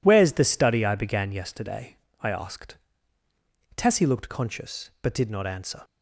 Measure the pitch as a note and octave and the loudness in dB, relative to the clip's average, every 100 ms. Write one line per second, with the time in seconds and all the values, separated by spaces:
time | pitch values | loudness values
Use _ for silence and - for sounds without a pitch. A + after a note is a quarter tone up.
0 | F#3+ G#3+ E3+ - C3+ - B2+ A#2 G#2 G2+ | 8 8 6 4 0 4 2 2 0 -2
1 | A2 G#2 G2 G2 - - G2+ G#2 A#2+ _ | -2 -2 -4 -8 -10 -12 -10 -10 -12 _
2 | _ _ A2 F#2 G2 - - - _ _ | _ _ -6 -6 -8 -14 -18 -20 _ _
3 | _ _ _ _ _ _ _ - A#3+ - | _ _ _ _ _ _ _ -2 0 2
4 | D#3 B2 - - A#2 - - - - _ | 0 0 -4 -6 -6 -6 -14 -16 -16 _
5 | B2 - A2+ G#2 F#2+ F#2 G2 - - _ | -4 -2 -4 -4 -6 -8 -12 -14 -18 _